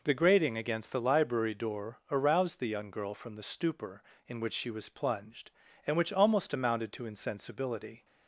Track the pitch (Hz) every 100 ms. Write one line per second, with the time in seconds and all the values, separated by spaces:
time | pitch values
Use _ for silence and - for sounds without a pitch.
0 | - 131 170 196 151 113 113 113 - 127
1 | 120 151 147 120 110 104 113 104 104 127
2 | _ 139 143 165 180 - 117 104 104 107
3 | 101 104 117 107 - - 165 - 101 101
4 | _ - - 120 113 - 123 110 - -
5 | 139 104 104 - - _ - - - 160
6 | 165 190 214 214 - 135 123 117 110 -
7 | 117 104 123 104 - 107 131 113 110 113
8 | _ _